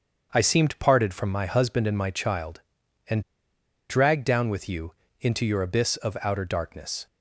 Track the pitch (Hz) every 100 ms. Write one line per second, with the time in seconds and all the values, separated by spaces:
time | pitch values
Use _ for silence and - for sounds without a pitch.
0 | _ _ _ 123 107 165 156 - - 131
1 | 107 - 104 98 95 117 123 123 107 104
2 | 98 - 113 92 80 80 _ _ _ _
3 | - 110 - _ _ _ _ _ _ 131
4 | 139 156 123 120 117 98 - 85 82 _
5 | _ _ 123 113 113 101 92 117 117 -
6 | 110 101 104 101 87 87 85 - - -
7 | - _